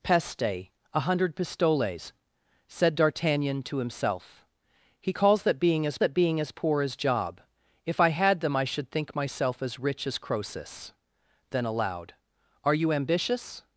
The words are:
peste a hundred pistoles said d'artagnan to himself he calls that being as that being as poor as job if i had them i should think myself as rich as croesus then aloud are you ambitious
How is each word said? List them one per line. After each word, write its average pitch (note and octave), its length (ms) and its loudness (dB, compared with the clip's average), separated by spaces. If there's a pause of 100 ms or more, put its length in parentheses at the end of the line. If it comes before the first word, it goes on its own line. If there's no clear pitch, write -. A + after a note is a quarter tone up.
peste - 380 2
a G2+ 580 -4
hundred F3 360 0
pistoles D3 760 0 (560)
said E3 280 2
d'artagnan D3 640 2
to C#3 160 -6
himself A#2 680 -4 (520)
he F#3+ 140 -2
calls G3+ 320 4
that D#3 160 2
being D#3+ 260 2
as D3 140 -2
that D#3 160 2
being E3 260 4
as D3+ 120 -4
poor D3 320 0
as C3+ 120 -2
job G#2+ 460 -2 (460)
if E3 120 -4
i E3+ 120 6
had F#3 300 2
them D3 140 0
i C3+ 100 2
should - 260 -6
think D#3 240 -4
myself C3+ 480 -2
as B2+ 160 -6
rich C3+ 280 -4
as C3 120 -6
croesus - 760 -8 (560)
then B2 160 -2
aloud G2 520 -4 (480)
are D3 100 4
you D#3+ 180 2
ambitious E3 720 -2 (140)